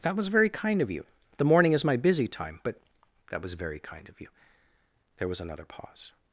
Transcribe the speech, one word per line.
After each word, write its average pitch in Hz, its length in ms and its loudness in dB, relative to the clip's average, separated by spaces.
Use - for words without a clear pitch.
"That 175 140 -2
was 202 120 -2
very 220 220 4
kind 214 320 0
of 180 100 0
you. 76 140 -6
The 143 80 0
morning 160 280 6
is 151 120 2
my 139 120 2
busy 143 300 2
time, 85 360 -10
but... - 180 -8
that 85 120 -6
was 87 120 -10
very 82 260 -8
kind - 300 -16
of - 120 -20
you!" - 60 -14
There 92 100 -4
was 90 140 -6
another 80 240 -10
pause. - 480 -18